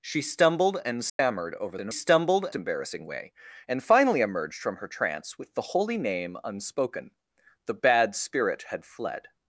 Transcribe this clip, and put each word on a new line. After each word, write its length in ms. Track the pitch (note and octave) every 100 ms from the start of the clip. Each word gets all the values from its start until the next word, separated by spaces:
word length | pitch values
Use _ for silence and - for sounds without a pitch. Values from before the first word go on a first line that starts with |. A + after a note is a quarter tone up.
She 220 | - D#3
stumbled 580 | C3+ - E3 E3 F#3+ F#3+
and 220 | B2 A#2+
stammered 480 | - - B2+ G2 E2+
over 220 | - G2+ F2+
in 80 | G2+
a 60 |
stumbled 580 | - - E3 E3+ G3 F#3+
embarrassing 500 | - F2+ D2+ C#2 E2
way, 280 | D#2 C2+ - _ - - -
and 160 | B2+
finally 380 | - A#3 C4+ E3
emerged 400 | G#2 F2+ D#2 -
from 160 | A2+ F#2
her 100 | G2+
trance 500 | - G2 D2+ - -
with 160 | -
the 180 | - -
holy 240 | F3 G#3+ A#3
name 400 | A#2+ F2+ F2 F2
unspoken; 680 | A2+ G2+ - - B2+ - C2 _ _ _ _ _
the 100 | -
bad 400 | G#2 C3 A#2 A2+
spirit 520 | - - C3+ G#2 - -
had 160 | F2+
fled. 420 | - - G#2 B1 - _